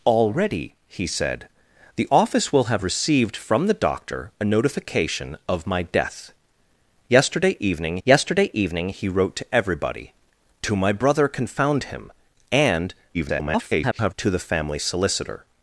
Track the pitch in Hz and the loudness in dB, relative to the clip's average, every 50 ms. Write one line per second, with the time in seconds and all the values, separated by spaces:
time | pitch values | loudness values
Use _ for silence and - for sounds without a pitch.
0 | _ 127 113 113 113 107 104 156 208 208 - 85 64 60 _ _ _ _ - - | _ 4 4 4 4 2 2 0 -2 -2 -2 -4 -6 -8 _ _ _ _ -6 -6
1 | 95 82 - - 80 67 64 65 - - _ _ _ _ _ _ - - _ - | -4 -4 -2 -2 -2 -2 -4 -6 -10 -20 _ _ _ _ _ _ -20 -10 _ -4
2 | 117 - 135 156 214 - - 247 - - - 135 123 110 117 101 98 90 - - | 0 4 4 4 4 4 0 -2 -2 2 2 2 2 2 0 0 0 -2 -2 -2
3 | - - 151 135 117 95 - - - - 110 120 175 208 208 - - 78 67 65 | 0 2 2 2 2 0 -2 -12 -2 0 0 2 2 0 0 0 0 -2 -2 -4
4 | _ - 67 65 - 104 _ _ 107 104 101 107 - - - 196 - - - 117 | _ -8 -8 -8 -10 -12 _ _ 0 2 2 2 2 2 -2 -2 -10 -4 -2 -2
5 | 82 76 - - 67 65 73 - _ - 92 87 80 98 92 90 87 - - 95 | 0 0 -4 -6 -8 -10 -10 -10 _ -4 -4 -4 -2 -2 -2 -2 -2 0 0 0
6 | 71 - - - - - _ _ _ _ _ _ _ _ _ _ _ _ _ _ | 0 0 -8 -14 -20 -20 _ _ _ _ _ _ _ _ _ _ _ _ _ _
7 | _ _ 117 127 135 - - 165 180 190 - - - 95 87 76 82 80 85 92 | _ _ 4 4 4 4 -2 0 0 0 0 0 -2 -2 -2 -2 -4 -4 -6 -2
8 | - 123 135 147 - - 175 185 202 - - 110 101 85 85 85 85 95 95 - | 4 4 4 4 4 0 0 0 0 0 0 -2 -2 0 0 -2 -4 -4 -6 -4
9 | - 98 90 95 92 92 - - - _ - 120 101 95 87 71 71 62 - 57 | -4 0 2 2 2 2 0 -8 -8 _ 0 0 2 2 -2 -2 -2 -6 -6 -8
10 | 60 - _ _ _ _ _ _ _ _ _ _ - - 104 95 95 101 101 104 | -12 -16 _ _ _ _ _ _ _ _ _ _ -4 -2 0 2 2 0 0 2
11 | 127 139 147 156 143 139 - - 123 104 - - 139 143 151 131 - - - 64 | 2 2 4 2 0 0 0 -4 -6 -4 -2 -2 0 0 0 -2 -2 -6 -12 -12
12 | 52 101 _ _ _ _ _ _ _ _ 120 135 151 127 87 82 87 90 - _ | -14 -16 _ _ _ _ _ _ _ _ 2 2 4 4 2 0 -2 -4 -6 _
13 | _ _ _ 87 76 78 - 71 73 73 80 233 - - 101 82 71 123 - - | _ _ _ -4 -2 -2 -2 -4 -2 -2 -2 -4 -2 0 -2 0 0 -2 -2 0
14 | 110 95 92 - - 107 90 87 - - 90 80 76 76 73 76 - - - 90 | -2 -2 -2 -2 -2 0 0 0 -2 -2 -2 -2 -2 -4 -4 -4 -6 -4 -2 0
15 | 95 95 - - - - - - _ _ _ _ | 0 0 0 -2 -6 -8 -10 -14 _ _ _ _